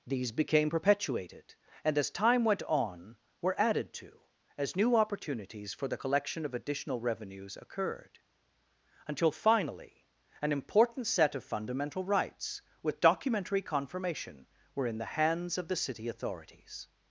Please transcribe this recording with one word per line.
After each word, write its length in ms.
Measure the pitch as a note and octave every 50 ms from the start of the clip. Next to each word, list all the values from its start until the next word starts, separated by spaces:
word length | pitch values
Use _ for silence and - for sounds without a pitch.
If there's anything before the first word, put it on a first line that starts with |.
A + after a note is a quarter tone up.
| _
These 260 | B2 C3+ B2+ B2+ A#2
became 400 | A2 C#3+ D3+ - D#3+ D3+ D3+ D3+
perpetuated 840 | E3 D#3+ - G3 G#3 G3+ - - B2 G#2 F#2 F2 - E2 - - - _ _ _ - - _
and 140 | D#3 D3
as 120 | D3 C#3 -
time 340 | - - G3+ A#3 B3 B3 A#3
went 200 | A3 G#3 - -
on 540 | - D#3+ C#3+ A#2+ G2+ F2+ F2 F2+ G#2 A#2 _ _ _ _ _
were 180 | - F#3 F#3 -
added 340 | G#3+ A#3 G3+ D3 G#2+ - -
to 280 | - - - - - _ _ _ _ _ _ _
as 200 | - C#3+ C3 -
new 200 | F3+ G#3+ B3 A#3+
opportunities 800 | A3+ G#3+ G#3+ G3+ - - D#3+ C3+ A2+ G2 - - G#2+ G#2 G2+ -
for 140 | - C#3
the 100 | B2 B2
collection 480 | A2+ - C3+ C#3 C#3+ C#3+ - - E3+ D#3
of 100 | C#3 B2
additional 460 | A#2+ - - C#3+ - - D#3 C3 A#2
revenues 580 | A2+ A#2+ A2+ G#2 A2 G2 G2 G2 G2 G2 - -
occurred, 580 | - _ - - F#3+ E3+ - - - - - - _ _ _ _ _ _ _ _ _ _ _ _ _ _ _ - -
until 240 | - D3 - E3 D#3+
finally 760 | - - - A3 A3+ G#3+ F3 B2+ G2 E2+ D#2 - _ _ _ _ _ _ _ _ _ -
an 120 | - D3+
important 540 | D3 C#3 C3+ - - G#3 A#3 A#3+ - C#4 A3+
set 280 | - - - D#3+ C#3+ -
of 100 | C3 -
fundamental 600 | - A#2 G#2+ G#2+ G#2+ B2+ C3+ C#3+ D3 - F#3+ F#3
rights 580 | F#3 G3+ F#3+ A#2 D#2+ - _ - - - - _ _ _ _
with 180 | - D#3 C#3+ _
documentary 600 | - E3 F#3+ - - C4 A#3 G#3 F3+ - G3+ G3
confirmation 840 | F#3+ - D#3+ C#3 C#3 - - F#3 F#3+ F3+ D#3 - - - D#2 C2+ - _ _ _ _ _ _
were 120 | C#3+ C3
in 120 | A#2+ A2 A2
the 140 | A2 G2
hands 460 | - D#3 D#3 D#3+ E3 E3+ F3 F3 - F#3
of 100 | E3+ D#3+
the 80 | F#3
city 320 | - - - B2 - A2 A#2
authorities. 800 | A2 - - A2+ F#2+ E2 D#2 - - E2+ _ - - - - _ _ _ _ _